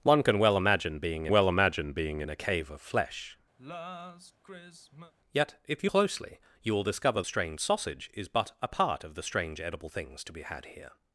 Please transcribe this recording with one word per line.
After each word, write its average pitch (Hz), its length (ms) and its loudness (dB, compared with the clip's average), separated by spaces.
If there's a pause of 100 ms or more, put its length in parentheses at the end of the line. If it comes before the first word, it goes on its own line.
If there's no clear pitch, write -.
One 147 200 8
can 104 160 6
well 104 180 8
imagine 92 400 2
being 80 320 -4
well 98 180 8
imagine 87 420 2
being 76 320 -4
in 76 80 -6
a 76 80 -10
cave 82 320 -2
of 71 100 -14
flesh, - 580 -6 (2000)
yet 143 220 0 (120)
if 151 160 -4
you 196 60 0
closely - 500 0 (240)
you 110 120 0
will 101 100 2
discover 107 400 0
strange 82 360 -4
sausage - 560 -4
is 98 140 -8
but - 320 -2
a 120 80 -4
part 165 340 0
of 78 120 -14
the 85 80 -8
strange 80 360 -4
edible 80 300 -8
things 69 380 -10
to - 80 -14
be 78 100 -12
had 71 240 -12
here. 76 240 -18 (240)